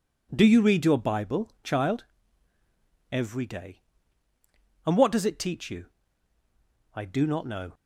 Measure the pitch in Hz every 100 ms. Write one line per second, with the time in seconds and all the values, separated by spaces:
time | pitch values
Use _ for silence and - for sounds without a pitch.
0 | _ _ _ 123 214 233 208 190 160 139
1 | 113 107 98 147 220 _ - 135 143 233
2 | _ _ _ _ _ _ _ _ _ _
3 | _ 127 113 123 123 92 92 92 _ _
4 | _ _ _ _ _ _ _ _ - 180
5 | 254 220 202 - 185 170 - 87 92 _
6 | _ _ _ _ _ _ _ _ _ -
7 | 101 131 151 151 147 101 90 -